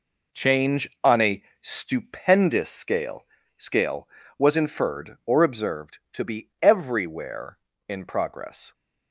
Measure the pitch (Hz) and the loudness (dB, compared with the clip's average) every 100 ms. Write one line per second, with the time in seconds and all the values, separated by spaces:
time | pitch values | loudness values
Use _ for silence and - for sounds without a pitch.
0 | _ _ _ - 135 135 135 143 - _ | _ _ _ -2 0 2 2 -2 -4 _
1 | 139 117 107 98 _ _ - - - 131 | 4 6 4 0 _ _ -10 -10 -4 -6
2 | - - - 196 185 113 78 - - 92 | -6 -6 4 4 6 2 -2 -10 -2 -2
3 | 67 50 _ _ _ _ - 117 80 71 | -2 -10 _ _ _ _ -2 0 0 -4
4 | - - - _ 139 156 151 - 104 71 | -12 -20 -20 _ 2 2 -2 -2 -4 -4
5 | 78 - - 135 165 117 104 78 78 - | -14 -14 0 2 2 0 -4 -4 -12 -20
6 | _ - 110 110 - _ 185 214 135 117 | _ -8 -6 -8 -12 _ 4 4 0 -4
7 | 87 80 69 55 62 - _ _ - 98 | -4 -8 -10 -10 -12 -16 _ _ -10 -10
8 | 90 107 82 - - - - _ _ _ | -6 -4 -4 -6 -14 -14 -18 _ _ _
9 | _ | _